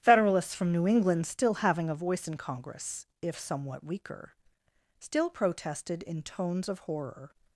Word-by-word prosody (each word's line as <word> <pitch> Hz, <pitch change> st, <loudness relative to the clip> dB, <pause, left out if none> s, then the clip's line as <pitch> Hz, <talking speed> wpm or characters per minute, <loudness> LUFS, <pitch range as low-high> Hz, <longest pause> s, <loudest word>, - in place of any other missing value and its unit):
Federalists 210 Hz, -6 st, +7 dB
from 185 Hz, -3 st, +1 dB
New 170 Hz, +1 st, +3 dB
England 185 Hz, -7 st, +5 dB
still 240 Hz, +3 st, +2 dB
having 175 Hz, -5 st, +3 dB
a 155 Hz, -, 0 dB
voice 180 Hz, +3 st, -2 dB
in 160 Hz, -, -5 dB
Congress, 130 Hz, -4 st, -7 dB, 0.2 s
if 170 Hz, -1 st, -4 dB
somewhat 140 Hz, -1 st, -6 dB
weaker, 180 Hz, +5 st, -9 dB, 0.7 s
still 320 Hz, +2 st, 0 dB
protested 175 Hz, -, -2 dB
in 165 Hz, -4 st, -7 dB
tones 185 Hz, +1 st, -3 dB
of 195 Hz, -2 st, -4 dB
horror. 145 Hz, -3 st, -8 dB
175 Hz, 150 wpm, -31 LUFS, 160-195 Hz, 0.7 s, Federalists